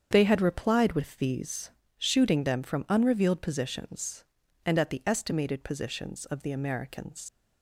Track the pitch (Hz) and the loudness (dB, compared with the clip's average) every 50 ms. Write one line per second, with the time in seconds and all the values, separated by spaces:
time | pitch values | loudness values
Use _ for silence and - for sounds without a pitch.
0 | _ _ - 202 208 202 220 196 190 180 - - - 220 226 233 233 196 175 156 | _ _ 6 6 6 6 4 4 4 0 0 0 0 2 4 4 4 2 2 -2
1 | 143 - - _ 139 131 127 - - - - - - - _ _ _ _ _ _ | -4 -4 -6 _ -2 -2 -2 -4 -6 -8 -10 -12 -12 -16 _ _ _ _ _ _
2 | - - - 262 262 - 165 147 139 135 127 127 131 - - 143 - - 196 220 | -4 0 4 4 4 4 4 2 2 0 -2 -2 -4 -4 -4 -4 0 2 2 4
3 | 233 254 247 208 196 180 185 - - 175 147 139 123 - - - - - 180 - | 4 4 4 4 4 2 2 0 -2 -4 -2 -2 -4 -4 -6 -10 -10 -12 -10 -10
4 | - - - - _ _ _ _ _ _ _ _ _ 175 170 165 151 156 - 131 | -10 -10 -10 -12 _ _ _ _ _ _ _ _ _ 0 2 2 2 0 -4 -4
5 | _ 196 220 - - - 170 156 143 131 135 135 _ - 147 143 131 - - - | _ -2 -2 -2 -2 -2 -2 -2 0 -2 -4 -6 _ -8 -6 -6 -4 -6 -6 -8
6 | - - - - - - 147 139 - 147 139 135 139 139 131 120 131 - - - | -8 -10 -10 -12 -8 -8 -8 -6 -6 -6 -4 -4 -4 -4 -4 -4 -6 -8 -12 -12
7 | - - 147 - - - _ _ _ _ _ _ | -12 -12 -14 -14 -16 -16 _ _ _ _ _ _